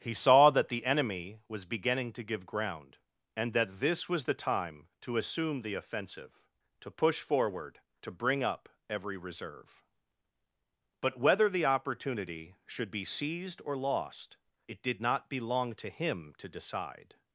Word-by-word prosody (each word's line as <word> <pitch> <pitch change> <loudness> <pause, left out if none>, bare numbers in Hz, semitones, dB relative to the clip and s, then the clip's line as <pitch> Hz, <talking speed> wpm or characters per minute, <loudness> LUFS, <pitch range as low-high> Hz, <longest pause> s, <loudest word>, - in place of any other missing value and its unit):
He 115 -2 -5
saw 135 +5 +10
that 135 - +2
the 120 -1 -2
enemy 110 - 0
was 110 -4 -8
beginning 120 +4 -1
to 120 - -8
give 105 -4 -5
ground, 85 -12 -5 0.4
and 110 +1 -1
that 100 -5 +1
this 165 - +1
was 170 -7 0
the - - +1
time 80 -2 -3
to 120 -2 -3
assume 155 +3 -1
the 110 -3 -6
offensive, - - -8 0.3
to - - -12
push - - +2
forward, - - -1 0.2
to - - -7
bring 125 +8 0
up - - -2 0.2
every 105 -2 -5
reserve. 90 -1 -12 1.2
But 130 -1 -1
whether 210 - +6
the 180 -4 +1
opportunity 110 -11 -2
should 115 -5 -6
be 100 -2 -4
seized 170 - -3
or 145 - -3
lost 135 +1 -4 0.3
it - - -12
did 125 -3 -2
not 120 +4 0
belong 125 -2 -2
to - - -9
him 85 - -4
to - - -12
decide. - - -8
120 Hz, 155 wpm, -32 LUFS, 100-135 Hz, 1.2 s, saw